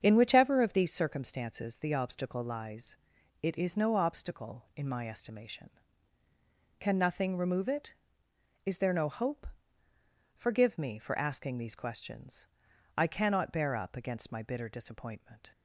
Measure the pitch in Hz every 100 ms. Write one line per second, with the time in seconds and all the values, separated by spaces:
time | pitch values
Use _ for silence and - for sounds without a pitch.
0 | 208 220 240 262 262 269 226 190 175 -
1 | 156 139 131 131 117 - 117 - 151 143
2 | 127 - 131 123 120 113 110 110 - -
3 | _ _ _ _ 160 - 175 214 220 214
4 | 170 - - - 113 110 _ - 139 123
5 | 117 107 - 110 110 - - _ _ _
6 | _ _ _ _ _ _ _ _ 202 190
7 | 180 - 190 180 180 180 190 285 - -
8 | _ _ _ _ _ _ - 185 190 180
9 | 151 - 254 294 - - _ _ _ _
10 | _ _ _ _ 240 226 247 - 139 107
11 | - - 147 135 139 123 117 - 120 117
12 | - 113 - - - _ _ _ _ -
13 | 165 - 208 196 160 160 147 120 92 127
14 | 123 117 - 113 110 123 117 120 - 113
15 | 117 110 - 110 - _